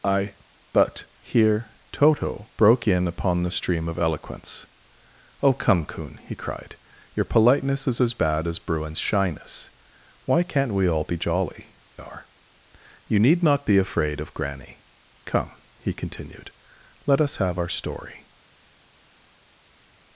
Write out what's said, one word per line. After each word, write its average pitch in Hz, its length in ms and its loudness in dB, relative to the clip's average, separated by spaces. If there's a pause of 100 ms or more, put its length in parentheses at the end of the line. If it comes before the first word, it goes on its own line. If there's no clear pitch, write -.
I," 98 300 0 (400)
But - 320 2 (140)
here 110 520 2 (200)
Toto - 640 0
broke 110 300 6
in 90 200 4
upon 87 360 0
the 87 80 -2
stream 82 360 -2
of 82 120 -4
eloquence. - 680 -4 (760)
"Oh, 139 100 4
come, 87 320 2
Coon!" 78 380 -10
he - 120 -8
cried, - 420 -10 (380)
"your 107 100 0
politeness 135 640 2
is 123 140 0
as 120 140 0
bad 80 320 0
as 85 120 -4
Bruin's 80 380 -4
shyness. - 720 -4 (560)
Why 139 160 2
can't 139 320 -2
we 95 140 2
all 80 160 2
be 87 140 -2
jolly, - 580 -4 (240)
are? - 300 -16 (800)
You 107 120 2
need 160 240 4
not 143 240 2
be 98 120 6
afraid 76 420 0
of 78 140 -8
Granny. 71 500 -8 (400)
"Come," - 260 -2 (260)
he - 160 -4
continued, - 600 -10 (520)
"let 139 160 2
us 147 160 0
have 90 220 -2
our 85 100 -2
story. - 640 -8 (1800)